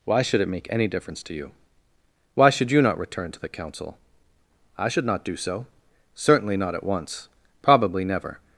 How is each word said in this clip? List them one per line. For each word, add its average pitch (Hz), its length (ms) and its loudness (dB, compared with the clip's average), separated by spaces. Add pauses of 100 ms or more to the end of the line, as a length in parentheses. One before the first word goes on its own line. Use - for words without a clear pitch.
"Why 113 160 2
should 120 200 2
it 92 60 0
make 90 220 -6
any 113 180 0
difference 87 360 -8
to - 100 -14
you? 71 180 -10 (800)
Why 135 160 8
should 127 220 0
you 143 100 4
not 107 160 2
return 87 340 -8
to - 80 -18
the 80 100 -10
Council?" 78 500 -12 (760)
"I 104 120 -2
should 127 180 -2
not 101 200 -2
do 90 100 -4
so; 95 320 -6 (480)
certainly 104 420 4
not 90 180 -2
at 85 80 -6
once; 90 460 -6 (320)
probably 98 440 4
never. 92 340 -6 (180)